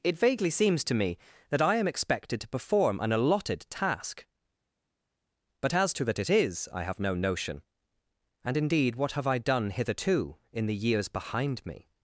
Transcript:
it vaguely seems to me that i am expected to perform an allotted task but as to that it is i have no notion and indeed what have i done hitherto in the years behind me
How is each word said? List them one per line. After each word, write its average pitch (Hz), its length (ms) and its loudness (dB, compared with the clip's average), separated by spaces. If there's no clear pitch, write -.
it 175 140 0
vaguely 226 320 2
seems 185 360 2
to - 80 0
me 98 240 2
that 143 120 0
i 180 140 4
am 220 120 2
expected - 540 -2
to - 60 -12
perform 131 520 2
an 110 120 0
allotted 120 580 0
task - 560 -6
but 135 120 0
as 185 200 2
to 135 120 -2
that 113 140 0
it 98 100 -2
is 170 440 2
i 90 100 -4
have 92 160 -4
no 98 140 0
notion 90 480 -2
and 127 140 -2
indeed 147 400 2
what 139 160 -2
have 139 160 -2
i 131 100 2
done 120 320 0
hitherto 113 680 -2
in 110 120 -2
the 107 100 0
years 107 340 0
behind 120 560 -4
me - 240 -12